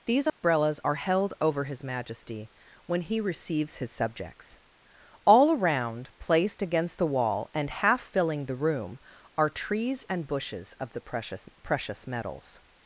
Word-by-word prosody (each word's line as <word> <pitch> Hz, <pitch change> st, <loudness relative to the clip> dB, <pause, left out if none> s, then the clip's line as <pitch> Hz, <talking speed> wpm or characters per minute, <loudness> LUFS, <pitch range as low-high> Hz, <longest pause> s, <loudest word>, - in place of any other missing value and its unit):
These 265 Hz, +6 st, +2 dB
umbrellas 155 Hz, -, +2 dB
are 145 Hz, -, +2 dB
held 190 Hz, +4 st, +1 dB
over 155 Hz, -2 st, +2 dB
His 140 Hz, -1 st, -7 dB
Majesty 115 Hz, -3 st, -7 dB, 0.3 s
when 175 Hz, 0 st, -1 dB
he 220 Hz, +6 st, -2 dB
receives 160 Hz, -6 st, 0 dB
his 125 Hz, -3 st, -3 dB
subjects. 115 Hz, -1 st, -4 dB, 0.7 s
All 255 Hz, +10 st, +10 dB
around, 130 Hz, -, 0 dB
placed 175 Hz, +6 st, +2 dB
against 170 Hz, -3 st, 0 dB
the 175 Hz, -, +3 dB
wall 115 Hz, -7 st, 0 dB
and 150 Hz, -2 st, -2 dB
half 205 Hz, +10 st, +4 dB
filling 160 Hz, -10 st, -1 dB
the 130 Hz, -1 st, -5 dB
room, 140 Hz, -3 st, -2 dB, 0.4 s
are 155 Hz, 0 st, +4 dB
trees 230 Hz, -, -2 dB
and 175 Hz, -5 st, -3 dB
bushes 140 Hz, -1 st, -4 dB
of -, -, -8 dB
the -, -, -7 dB
precious -, -, -7 dB
precious -, -, -1 dB
metals. -, -, -4 dB
155 Hz, 150 wpm, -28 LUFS, 135-190 Hz, 0.7 s, All